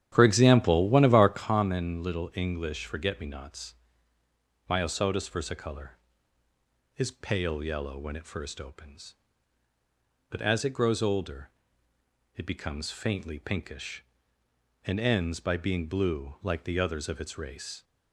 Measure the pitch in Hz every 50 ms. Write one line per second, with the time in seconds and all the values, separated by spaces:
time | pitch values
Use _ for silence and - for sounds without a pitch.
0 | _ _ - - 120 117 95 110 127 127 127 120 - 95 82 82 92 101 123 139
1 | 143 127 117 113 101 98 - - - - 110 107 104 95 90 90 87 85 85 85
2 | 85 92 82 85 85 82 - 92 90 90 87 85 85 78 76 - - - - 82
3 | 95 98 95 - 82 73 69 69 67 71 - - - - - _ _ _ _ _
4 | _ _ _ _ _ _ _ _ _ _ _ _ _ - 90 92 87 85 - -
5 | 104 98 95 98 - - - 90 76 - 87 - - 80 73 71 73 69 - _
6 | _ _ _ _ _ _ _ _ _ _ _ _ _ _ _ _ _ _ _ -
7 | 135 - - _ - - 107 95 87 85 78 73 76 80 78 73 71 69 67 69
8 | 71 73 73 80 78 - - 82 73 71 - - 71 67 - - - 73 71 -
9 | - - - _ _ _ _ _ _ _ _ _ _ _ _ _ _ _ _ _
10 | _ _ _ _ _ _ - - - 104 113 113 - 139 135 - 120 117 113 -
11 | 113 104 101 98 90 78 69 67 69 - _ _ _ _ _ _ _ _ _ _
12 | _ _ _ _ _ _ _ - 90 - 95 - - 80 73 73 76 - - -
13 | - 113 104 95 78 80 80 76 - - 104 87 - - - 69 - - - -
14 | _ _ _ _ _ _ _ _ _ _ _ _ _ _ _ _ _ - 95 104
15 | 113 123 117 98 85 85 82 - - 92 90 85 85 98 92 87 82 78 95 98
16 | 98 90 80 71 67 71 71 _ - 95 85 82 - 92 87 90 90 87 82 76
17 | 73 - 80 73 80 - - - 78 67 67 67 - - - - _ _ _ _
18 | _ _